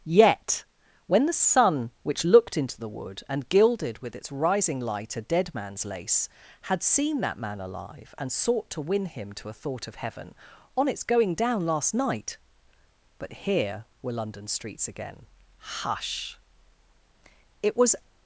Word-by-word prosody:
Yet! 195 +8 +5 0.4
When - - +5
the 335 - 0
sun 155 - +5
which 145 - -1
looked 230 +7 +7
into 135 -5 -3
the 115 - -7
wood, 105 -2 -10
and 135 -2 -4
gilded 205 - +4
with 120 -2 -10
its - - -10
rising 160 +1 +1
light 110 -2 -5
a - - -4
dead 175 - -1
man's 100 0 -6
lace, 95 -4 0 0.3
had 190 -3 -1
seen 290 -1 +3
that - - -2
man 105 -3 -7
alive, 95 -2 -12
and 130 - -6
sought 235 - 0
to 155 - -5
win 195 +6 -1
him 100 - -10
to 105 - -11
a - - -10
thought 125 +3 -7
of - - -13
Heaven, - - -9 0.4
on 270 +2 +3
its 265 - -2
going 230 -7 +3
down 230 -4 0
last 160 0 +1
night! 265 +4 -2 0.8
But - - -11
here 110 - -2 0.2
were 125 -1 -5
London 110 -3 -8
streets - - -3
again. - - -13 0.3
Hush! - - -5 1.2
It 210 +2 0
was 245 -1 +6
150 Hz, 160 wpm, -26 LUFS, -, 1.2 s, looked